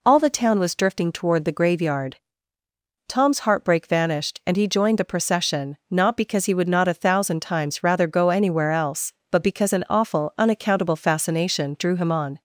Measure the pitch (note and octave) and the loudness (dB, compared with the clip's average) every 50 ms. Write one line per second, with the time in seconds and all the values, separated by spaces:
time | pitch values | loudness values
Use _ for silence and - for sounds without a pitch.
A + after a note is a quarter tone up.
0 | _ A#3 C4+ D4+ D4+ D4 - - A#3+ A3+ G#3+ G3+ F3+ F3 - - G3 F#3+ - - | _ 6 4 6 4 2 0 0 0 2 2 2 0 -2 0 0 -2 -2 0 0
1 | F3 E3+ - - - E3+ E3+ E3 D3+ E3 D3+ - E3+ F3 F3 D#3+ E3+ D#3 C#3+ C#3 | -4 -4 -4 -2 0 0 0 2 0 -2 -2 0 2 2 2 0 0 -2 -2 -4
2 | C3+ C3 B2+ _ _ _ _ _ _ _ _ _ _ _ _ _ _ _ _ _ | -6 -8 -10 _ _ _ _ _ _ _ _ _ _ _ _ _ _ _ _ _
3 | _ - - B3 C4+ C#4+ C#4 - - A3 G#3 - _ - E3+ E3 - _ E3+ E3 | _ -6 0 2 2 2 2 0 0 0 0 0 _ 0 0 0 2 _ 0 0
4 | E3 E3 D#3 D3 C#3+ - - - _ F3 F3+ G3 G#3 F#3+ - G3 G3+ A3 A3+ G#3 | 0 0 -2 -4 -4 -8 -10 -6 _ -2 0 0 0 0 0 0 2 2 2 0
5 | F#3+ - - F3 - - F3+ F3 - - - D3 C#3 C#3 C#3+ _ _ _ F3 F3+ | -2 -2 -2 -4 0 0 -2 0 0 -2 -4 -4 -6 -8 -10 _ _ _ 0 2
6 | F#3 A3 A#3 - A3 - - G3+ F#3 - F#3+ F3+ F3+ F3 F3+ F3+ F#3 F3+ E3 - | 2 2 0 -2 -4 -2 -2 -2 0 0 0 0 0 2 2 2 2 0 -2 0
7 | - F#3+ F#3 G3 G3 - E3 D#3+ - - F3+ D#3+ D3+ D3 - - - F3 F3+ F3 | 0 0 2 2 0 -2 -4 -4 -4 -4 -4 -2 -2 -4 -6 -2 0 0 2 2
8 | F3 D#3+ - F3 F3 F3+ F3 G3 G#3 F#3 E3 D#3+ D#3 D3+ D#3+ E3 D#3+ C#3+ D3 - | 0 0 2 2 2 2 2 2 0 0 0 0 0 0 0 0 -2 -2 -4 -6
9 | - - _ _ _ _ - F3 D#3 G3 - - G#3 G3+ G#3 F#3 - - - G#3+ | -8 -8 _ _ _ _ -2 0 0 0 0 0 0 0 0 -2 -2 -2 -2 -2
10 | A3+ - - D#3+ D3+ D3+ _ - A3 A3+ A3 _ - G#3+ G3 F#3+ F#3+ E3 D#3+ - | 0 0 -2 -4 -4 -4 _ 0 0 0 0 _ 0 -2 0 0 0 -2 -2 -2
11 | - F3 D#3 D#3 - - D#3+ E3 E3+ F#3 - - D3 C#3 D3 _ - F3 F#3 F3 | 0 -2 0 0 -2 -2 -2 -2 -2 -2 -2 -4 -4 -6 -6 _ -2 -2 0 0
12 | F3+ E3 E3 D#3+ D3 C#3 C#3 - | 0 -2 0 -2 -4 -6 -8 -10